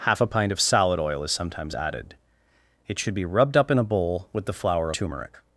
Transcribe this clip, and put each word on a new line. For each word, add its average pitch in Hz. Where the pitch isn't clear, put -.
Half 107
a 120
pint 107
of 95
salad 92
oil 73
is 78
sometimes 82
added. 69
It 101
should 104
be 95
rubbed 131
up 139
in 135
a 120
bowl 90
with 104
the 101
flour 85
turmeric. 71